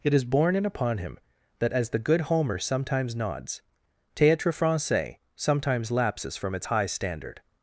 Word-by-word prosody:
It 145 - +2
is 140 -3 +5
borne 150 +9 +3
in 195 +1 +1
upon 120 - -1
him 90 -2 -8 0.4
that, 120 - +1
as 125 -3 0
the 110 - -1
good 155 +9 +3
Homer 160 -2 +1
sometimes 130 -2 -2
nods, 100 - -5 0.5
Théâtre 160 +3 +5
Français 160 -1 0 0.2
sometimes 135 -6 0
lapses 120 -4 -1
from 95 -1 -4
its 95 - -6
high - - +1
standard. - - -5
130 Hz, 165 wpm, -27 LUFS, 115-155 Hz, 0.5 s, is